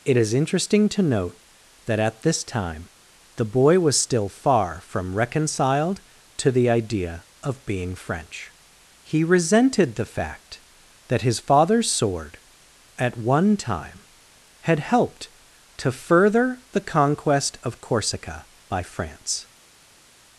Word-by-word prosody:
It 135 -3 +2
is 115 -2 +2
interesting 185 - +2
to 200 0 0
note 105 - -1 0.5
that 110 -1 -1
at 110 0 -2
this 160 0 +1
time 85 - -7 0.5
the 120 - -2
boy 135 - +5
was 150 -8 +4
still 105 -6 +1
far - - 0
from 90 +1 -6
reconciled 145 - 0 0.4
to 140 -2 +2
the 125 -1 +3
idea 105 -7 -2 0.2
of 135 -1 -7
being 90 -3 -6
French. - - -10 0.5
He 155 +1 0
resented 185 - +4
the - - -4
fact - - -9 0.5
that - - 0
his 120 -3 +1
father's 220 +12 +4
sword, 90 - -2 0.6
at 120 -2 -2
one 150 - +3
time, 100 - -7 0.6
had 165 -1 +2
helped 240 +9 0 0.5
to - - -1
further 230 +8 +3
the 200 - -1
conquest 145 -3 +1
of - - -8
Corsica - - -3 0.2
by - - -3
France. - - -6
140 Hz, 125 wpm, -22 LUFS, 110-170 Hz, 0.6 s, boy